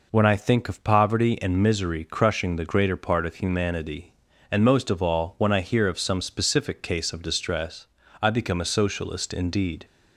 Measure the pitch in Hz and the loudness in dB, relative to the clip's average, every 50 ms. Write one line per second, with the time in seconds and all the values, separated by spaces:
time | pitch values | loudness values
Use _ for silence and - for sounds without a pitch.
0 | _ _ - 110 107 107 104 98 - - 123 120 - - 90 - _ - 107 104 | _ _ 2 4 6 6 4 2 2 2 2 2 2 -4 -12 -6 _ 4 4 4
1 | 107 101 113 113 117 117 113 - - 95 90 92 101 110 110 101 95 85 82 80 | 4 4 2 2 2 0 0 0 -2 0 2 4 4 2 2 2 -2 -4 -4 -6
2 | 80 _ - - 117 107 98 - - 90 85 82 82 - - 101 101 95 92 85 | -8 _ 0 2 2 2 2 0 -4 -4 -4 -4 -4 0 2 2 2 2 0 -4
3 | - - 90 85 82 82 - - - 92 90 90 87 87 87 82 78 80 76 78 | -2 -2 0 0 0 -4 -6 -4 -2 -2 0 0 0 -2 -2 -4 -6 -8 -10 -10
4 | - - _ _ _ _ _ _ _ _ 104 104 107 123 135 131 - - 104 85 | -12 -18 _ _ _ _ _ _ _ _ 2 4 4 6 4 4 2 0 -2 0
5 | 95 85 82 82 82 90 - _ 110 104 104 98 90 - - 113 107 95 85 - | 0 0 0 0 -2 -4 -2 _ 0 2 2 0 0 0 0 2 2 0 0 -4
6 | - - 95 90 - - _ - 95 - - 147 - - 85 _ - - 90 82 | -4 -2 -2 -4 -4 -6 _ -4 -2 0 0 0 -2 -2 -10 _ -6 -4 -4 -4
7 | 80 - - 82 82 82 78 - - - 87 78 80 85 - - - _ _ _ | -4 -6 -8 -8 -8 -6 -6 -6 -4 -4 -4 -4 -6 -8 -10 -18 -20 _ _ _
8 | _ _ - - 107 110 113 123 110 - 90 87 85 - - 110 104 101 - - | _ _ -8 -2 -2 0 0 0 -2 -2 -2 -2 -2 -2 0 0 0 0 -2 -6
9 | 95 92 95 90 - - - - 90 87 87 101 95 90 80 82 - _ _ _ | -8 -8 -8 -8 -8 -6 -4 -4 -4 -2 0 0 -2 -2 -4 -8 -14 _ _ _
10 | _ _ _ | _ _ _